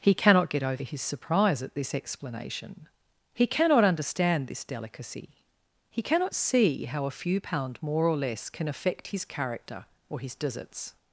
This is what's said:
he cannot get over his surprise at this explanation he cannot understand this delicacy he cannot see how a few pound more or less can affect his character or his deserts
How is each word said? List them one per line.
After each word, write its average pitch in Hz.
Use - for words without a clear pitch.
he 196
cannot 185
get 139
over 131
his 135
surprise 160
at -
this 139
explanation 123
he 240
cannot 302
understand 170
this -
delicacy -
he 233
cannot 349
see 214
how 139
a 139
few 185
pound 135
more 156
or 165
less 131
can 156
affect -
his 196
character 120
or 135
his 123
deserts -